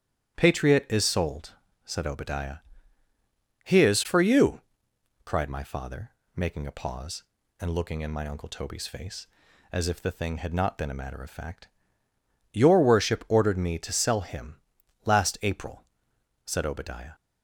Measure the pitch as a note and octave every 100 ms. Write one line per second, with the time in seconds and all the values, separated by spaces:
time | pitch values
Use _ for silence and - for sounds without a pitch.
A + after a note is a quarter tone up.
0 | _ _ _ - E3+ E3 D3 C#3 - A2
1 | - G2+ D#3+ - - _ _ _ - -
2 | D#2+ C#2 D2 C#2+ C#2 C#2+ - - _ _
3 | _ _ _ _ _ _ - F#3 B2 G2+
4 | - F3+ F#3+ C4+ - - _ _ _ _
5 | _ _ - E2+ C#2+ C#2 C#2+ D2 C2 B1+
6 | A2 _ _ - E2+ - C#2+ - - B1+
7 | C#2+ - _ _ _ _ F2 E2+ E2+ D#2+
8 | D2+ D2+ D2+ D2+ - - C#2+ E2 - -
9 | F2+ - - _ _ _ _ F2+ F2 E2+
10 | F2+ - E2+ D#2+ E2+ E2+ G2 - D2 C2+
11 | C2+ C2 C2 - D#2+ F#2 - _ _ _
12 | _ _ _ _ _ G2+ C#3+ F#3+ C3 A2
13 | - A2+ - A2 G#2 F#2 F2+ E2 - -
14 | - A2 F2+ D2+ D2 - _ _ _ _
15 | - G#2+ F#2 - G#2 F#2 - - _ _
16 | _ _ _ _ - F#2 D#2 C#2+ - B1
17 | C2 - _ _